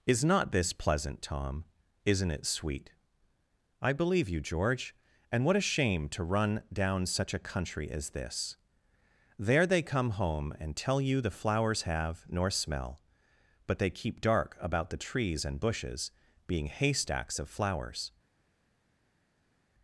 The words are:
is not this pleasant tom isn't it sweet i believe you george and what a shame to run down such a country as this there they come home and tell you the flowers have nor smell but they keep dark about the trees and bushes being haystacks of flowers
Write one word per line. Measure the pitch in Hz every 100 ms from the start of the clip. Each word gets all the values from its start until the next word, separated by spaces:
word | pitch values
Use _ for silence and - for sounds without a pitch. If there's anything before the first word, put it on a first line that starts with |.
| -
is | 123
not | 151 190 -
this | 95 87
pleasant | - - 76 71 64
tom | - 71 69 71 - _ _ _
isn't | - 95 92
it | 76 -
sweet | - 80 67 - _ _ _ _ _ _ _ _ _
i | 123
believe | 143 170 185 101
you | 82
george | 71 80 104 127 - - _ _ _
and | 117
what | 139
a | 202
shame | - - 127 87 73
to | -
run | 85 98 107 110 -
down | 95 95 95
such | 92 - 95
a | 90
country | - 98 85 - 64
as | 76 73
this | 71 60 - - - _ _ _ _ _ _ _ -
there | 101 143 180
they | 185
come | - 139 123 98
home | 90 78 73 -
and | 78
tell | 73 - 139
you | 135 135
the | 117
flowers | - 110 107 113 107
have | 92 80 80 85 -
nor | 87 92
smell | - - 71 64 65 _ _ _ _ _ _ -
but | 95
they | 95
keep | - 117 -
dark | 110 110 73 -
about | 85 85 80
the | -
trees | - 135 104 76
and | 73 69
bushes | 107 - 62 62 - _ _ _ -
being | 87 73
haystacks | - 139 135 - 69 60 -
of | 76
flowers | - 101 85 60 - - _ _ _ _ _ _ _ _ _ _ _ _ _ _ _ _ _